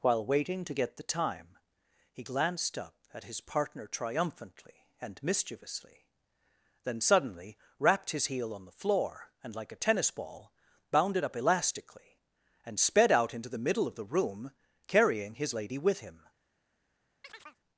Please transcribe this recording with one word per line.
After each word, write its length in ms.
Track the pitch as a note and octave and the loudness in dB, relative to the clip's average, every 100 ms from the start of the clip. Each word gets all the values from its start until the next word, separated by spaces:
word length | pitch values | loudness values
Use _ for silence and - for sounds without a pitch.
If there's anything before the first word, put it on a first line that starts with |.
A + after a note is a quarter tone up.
While 240 | C3 A#2 | 4 2
waiting 400 | G#2+ C#3+ D3 F#3 | 2 0 2 -4
to 80 | F3 | -4
get 240 | C#3 A#2+ - | -2 -2 -4
the 60 | |
time, 560 | - E3+ D3+ F2 E2+ F#2+ _ _ _ _ _ | -6 -2 -2 -2 -14 -20 _ _ _ _ _
he 120 | - | -14
glanced 520 | A#2+ C3 E3 F3 - | -6 0 0 0 -6
up 200 | - E2 _ _ | -6 -10 _ _
at 120 | A#2+ | -16
his 140 | - A2 | -12 -14
partner 460 | - D3 C#3+ C#3 | -4 -2 -2 -6
triumphantly 880 | G#2+ - A#2 C3 F3 - G2+ - - _ _ _ | -10 -6 -4 -2 -2 -4 -16 -16 -20 _ _ _
and 200 | A#2 F#2+ | -10 -6
mischievously, 880 | C#3+ G3 - G#2+ - - - - _ _ _ _ _ _ _ _ | -2 -2 -4 -10 -10 -12 -14 -20 _ _ _ _ _ _ _ _
then 180 | - A#2 | -8 -2
suddenly 540 | - G3 C#3 F2 G2 - _ _ | 4 4 4 -10 -16 -18 _ _
rapped 320 | C#3+ F#3+ - | 4 4 -2
his 160 | D3+ | -4
heel 260 | - C3 A#2 | -2 -4 -4
on 100 | G2+ | -8
the 60 | F#2 | -14
floor, 600 | - - G3+ G#2 D#2+ - _ | -4 2 2 2 -6 -20 _
and, 120 | B2 | -10
like 160 | A2 A2 | -8 -10
a 80 | G#2 | -2
tennis 300 | - A3 - | 2 2 0
ball, 420 | - D#2+ E2+ - _ _ _ _ | -4 -10 -12 -18 _ _ _ _
bounded 340 | D#3 F#3+ F#3 | 4 4 2
up 140 | C#3 B2 | 0 0
elastically, 840 | C3+ F#3 - - - - _ _ _ _ _ _ | 2 2 0 -4 -14 -20 _ _ _ _ _ _
and 160 | - G#2+ | -8 -2
sped 320 | - G#3 A3+ | 4 6 8
out 220 | C#3 A#2 | 6 4
into 160 | A#2 A#2 | -4 -6
the 80 | |
middle 320 | A2+ B2+ G3+ C#3+ | -2 0 0 0
of 80 | |
the 100 | A2 | -2
room, 460 | G2+ D#3+ C3+ G2 C3 _ _ _ - | -2 0 0 -4 -12 _ _ _ 2
carrying 480 | G3 A3 A2 G2+ | 4 4 0 -6
his 200 | A2+ D3 | -6 -4
lady 240 | A#2 G#2 C3+ | -4 -6 0
with 240 | F3 F#3+ | 0 0
him. 240 | G2+ E2 - _ _ _ _ _ _ _ _ _ C5+ A4+ D4+ C4 _ | -8 -18 -20 _ _ _ _ _ _ _ _ _ -20 -20 -20 _ _